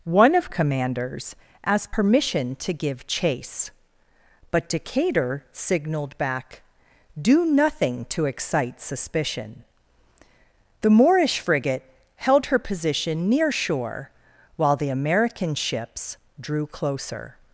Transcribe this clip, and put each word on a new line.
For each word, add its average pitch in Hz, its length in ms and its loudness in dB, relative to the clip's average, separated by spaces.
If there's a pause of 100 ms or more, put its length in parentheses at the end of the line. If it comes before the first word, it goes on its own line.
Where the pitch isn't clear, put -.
One 202 300 6
of 349 160 2
commanders 131 840 -2 (280)
asked 208 300 -2
permission 196 640 2
to - 160 -4
give 143 320 -4
chase, - 680 -4 (760)
but - 200 0
Decatur 165 840 -2
signaled 151 640 -4
back 131 440 -6 (600)
"Do 277 240 4
nothing 277 640 2
to 160 160 -2
excite 131 560 -4
suspicion." 127 840 -6 (1160)
The 214 80 4
Moorish 285 520 6
frigate 135 440 0 (340)
held 277 300 2
her 269 120 2
position 165 680 -2
near 294 220 2
shore 131 640 -4 (460)
while 147 180 4
the 143 140 -2
American 160 680 0
ships - 600 -8 (240)
drew 151 260 -4
closer. 131 680 -8 (160)